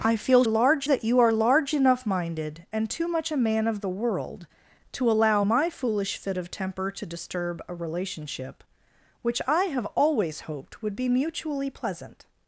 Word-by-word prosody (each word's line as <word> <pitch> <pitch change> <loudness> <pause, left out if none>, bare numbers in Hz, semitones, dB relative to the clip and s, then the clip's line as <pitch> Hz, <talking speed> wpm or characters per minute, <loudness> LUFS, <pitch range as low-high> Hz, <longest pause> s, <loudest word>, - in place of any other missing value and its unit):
"I 225 +1 +4
feel 250 +3 +5
large 260 +6 +3
that 275 -5 +1
you 245 +3 +3
are 235 -2 +7
large 265 +7 +3
enough 255 -3 +3
minded 165 -4 -3
and 220 0 -1
too 335 +1 -2
much 330 -1 -1
a 300 - -2
man 220 -3 +2
of 215 -3 -1
the 195 - -3
world 215 +6 -4 0.5
to 245 -3 +1
allow 215 -2 +4
my 245 +12 +3
foolish 215 -10 -2
fit 195 -1 -5
of 175 -1 -6
temper 190 0 -4
to - - -8
disturb 175 +1 -5
a 175 - -7
relationship 165 -5 -6 0.6
which 235 0 0
I 340 +6 +4
have 265 - -2
always 210 - +2
hoped 150 +7 -10
would 210 -2 -3
be 255 +3 -2
mutually 280 +1 -1
pleasant. - - -8
220 Hz, 180 wpm, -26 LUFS, 190-260 Hz, 0.6 s, are